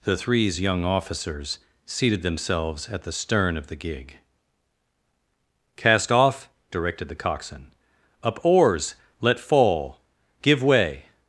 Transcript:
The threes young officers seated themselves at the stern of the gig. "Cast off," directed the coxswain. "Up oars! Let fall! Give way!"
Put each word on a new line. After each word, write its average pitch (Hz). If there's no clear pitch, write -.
The 95
threes 107
young 92
officers 85
seated 107
themselves 82
at 98
the 85
stern 92
of 73
the 80
gig. 69
"Cast 110
off," 127
directed 85
the 80
coxswain. -
"Up -
oars! 151
Let 117
fall! 87
Give 139
way!" 98